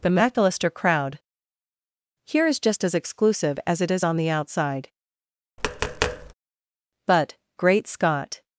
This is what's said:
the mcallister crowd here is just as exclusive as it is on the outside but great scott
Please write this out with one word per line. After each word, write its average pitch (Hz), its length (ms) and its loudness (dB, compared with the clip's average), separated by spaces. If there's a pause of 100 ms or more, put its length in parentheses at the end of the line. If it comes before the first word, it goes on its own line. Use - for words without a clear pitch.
the 180 80 0
mcallister 185 640 2
crowd 143 460 -2 (1040)
here 320 220 2
is 302 120 0
just 214 240 0
as 185 120 0
exclusive 175 720 0
as 170 140 -2
it 180 100 0
is 185 140 0
on 165 140 0
the 160 120 0
outside 147 600 -4 (2250)
but 165 300 2 (220)
great 190 280 2
scott - 560 -4 (160)